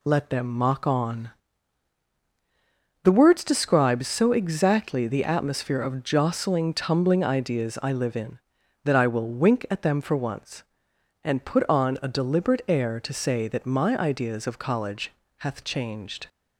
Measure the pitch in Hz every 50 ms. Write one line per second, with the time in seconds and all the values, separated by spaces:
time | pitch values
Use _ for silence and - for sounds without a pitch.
0 | _ 147 147 147 139 _ 135 127 123 123 120 120 120 131 135 - - 151 135 127
1 | 120 117 117 113 113 117 _ _ _ _ _ _ _ _ _ _ _ _ _ _
2 | _ _ _ _ _ _ _ _ _ _ _ _ _ _ _ _ _ _ _ _
3 | _ 185 185 220 294 330 349 - - - 294 - - - - 156 139 127 123 123
4 | 131 - - - 226 240 240 240 190 165 160 151 190 190 208 220 - - - 131
5 | 120 117 135 143 - - 165 170 - 143 139 - - - 143 131 139 131 131 131
6 | 123 - 151 147 147 165 170 - - 196 185 170 165 165 156 - - - 160 170
7 | 180 185 185 185 175 127 135 135 123 - 120 117 113 113 - - - 135 135 123
8 | 123 117 117 120 110 110 120 - _ _ _ _ _ _ _ _ _ 143 139 131
9 | 123 123 117 113 113 113 120 120 151 208 240 247 - - 196 - - 160 143 143
10 | - - 160 139 123 113 104 - _ - - - _ _ _ _ _ _ _ _
11 | _ _ _ _ _ 160 139 131 - - - 262 - - 156 135 131 131 131 -
12 | - 131 123 143 131 127 147 175 180 - 254 254 - - 175 139 123 117 113 117
13 | - - 139 - - 147 127 117 110 110 - 120 - 127 131 135 151 214 254 -
14 | 175 151 135 - 123 113 110 107 - 127 117 _ - - 123 113 107 101 104 107
15 | - - _ _ _ _ _ _ - 143 - - _ - - 147 123 113 107 107
16 | 101 - - - - - _ _ _ _ _